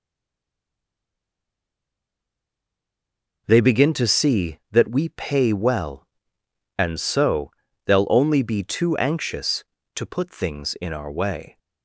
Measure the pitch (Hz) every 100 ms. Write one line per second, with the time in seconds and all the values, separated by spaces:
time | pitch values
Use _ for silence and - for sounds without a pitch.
0 | _ _ _ _ _ _ _ _ _ _
1 | _ _ _ _ _ _ _ _ _ _
2 | _ _ _ _ _ _ _ _ _ _
3 | _ _ _ _ - 117 117 113 147 147
4 | 117 - 147 113 85 73 _ 107 110 123
5 | 165 - - 143 123 101 113 120 78 67
6 | _ _ _ _ _ _ _ - 87 80
7 | - 135 143 78 71 _ _ _ - 98
8 | 101 113 151 147 120 104 92 - 175 160
9 | 131 160 - 76 - - - _ _ -
10 | 113 - 180 - 87 73 71 - 87 78
11 | 73 76 98 78 - _ _ _